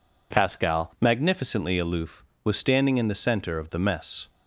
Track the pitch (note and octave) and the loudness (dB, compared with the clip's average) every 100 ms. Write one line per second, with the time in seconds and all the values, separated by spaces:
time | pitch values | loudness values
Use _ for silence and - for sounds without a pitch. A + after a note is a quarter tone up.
0 | _ _ _ - F#2+ - F2 E2 E2 _ | _ _ _ 2 2 0 0 0 -4 _
1 | B2 A#2+ E3 F#3 - A2 E2+ F2+ E2+ F2 | 2 2 0 0 -2 -2 0 0 0 -2
2 | E2 - _ _ G#2+ G#2 - C3 C3+ B2+ | -4 -10 _ _ -2 0 2 2 2 2
3 | A2+ G2+ - A2 F#2 D#2+ D#2 E2+ G2+ D#2+ | 0 0 0 -2 -2 -6 -4 -2 0 -2
4 | - - - _ | -6 -8 -10 _